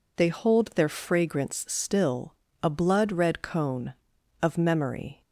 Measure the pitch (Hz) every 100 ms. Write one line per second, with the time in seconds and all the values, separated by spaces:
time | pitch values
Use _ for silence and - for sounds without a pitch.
0 | _ - 170 - 226 226 220 - 151 -
1 | - 175 165 143 135 - - - - 202
2 | 165 123 143 _ _ _ 170 147 175 196
3 | 214 175 170 165 - 165 147 127 127 -
4 | _ _ _ _ 165 170 170 160 139 -
5 | - - _